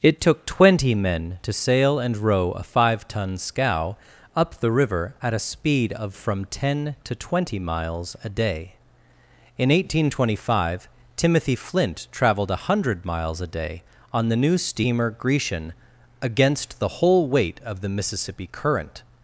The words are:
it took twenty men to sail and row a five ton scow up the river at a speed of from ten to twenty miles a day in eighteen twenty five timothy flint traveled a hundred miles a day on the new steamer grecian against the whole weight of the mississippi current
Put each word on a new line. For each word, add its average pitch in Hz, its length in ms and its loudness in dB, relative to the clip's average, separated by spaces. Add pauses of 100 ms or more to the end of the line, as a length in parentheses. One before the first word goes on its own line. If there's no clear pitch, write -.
it 156 160 6
took - 280 2
twenty 156 480 6
men 90 460 -2
to - 100 -6
sail 135 480 2
and 123 160 -2
row 101 360 2
a - 120 -8
five 117 420 2
ton 95 320 -6
scow 98 600 -2 (360)
up - 280 -2
the 113 100 2
river 101 500 0
at 120 120 -2
a 107 60 -2
speed 135 520 -2
of 104 240 -8
from 98 300 -4
ten 143 580 -4
to - 120 -6
twenty 175 440 -4
miles 82 640 -4
a 110 60 -6
day 95 460 -4 (840)
in 131 140 4
eighteen 160 380 2
twenty 117 420 0
five 90 360 0 (300)
timothy 165 380 2
flint - 560 -4
traveled 101 400 2
a - 180 -4
hundred 139 340 0
miles 82 380 -4
a 90 60 -6
day 80 360 -6 (300)
on 113 160 0
the 113 80 2
new 151 200 4
steamer 120 520 -2
grecian 104 640 -2 (480)
against 131 580 0
the - 200 -2
whole 180 280 4
weight 123 380 0
of 101 160 -8
the 101 80 -4
mississippi 98 600 -6
current - 540 -6 (200)